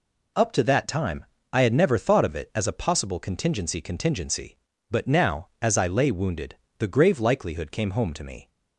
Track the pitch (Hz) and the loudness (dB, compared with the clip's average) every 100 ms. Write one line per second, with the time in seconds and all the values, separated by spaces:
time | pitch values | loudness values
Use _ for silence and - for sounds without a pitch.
0 | _ _ _ - 226 - 117 135 - 143 | _ _ _ -2 0 2 2 2 0 -4
1 | 127 71 - _ _ 127 123 123 175 117 | -4 -6 -10 _ _ 2 4 4 4 2
2 | - 202 101 76 - 110 104 - - 175 | 4 4 2 -4 -6 -4 -4 -4 -2 -2
3 | 98 90 - 92 170 113 82 85 - 87 | -2 -6 -6 -4 -2 -2 -4 -6 -6 -4
4 | 160 104 71 - 60 _ _ _ _ 110 | -2 -2 -4 -6 -8 _ _ _ _ -4
5 | - 151 135 73 - _ 117 107 90 98 | 0 2 2 -2 -10 _ 0 2 2 2
6 | 143 90 95 78 69 - _ _ 104 120 | 0 0 -2 -2 -8 -12 _ _ -2 4
7 | 180 147 110 131 90 80 76 - 104 104 | 4 4 0 0 -4 -6 -6 -4 -2 0
8 | 101 76 71 62 - _ _ | -2 -4 -12 -14 -18 _ _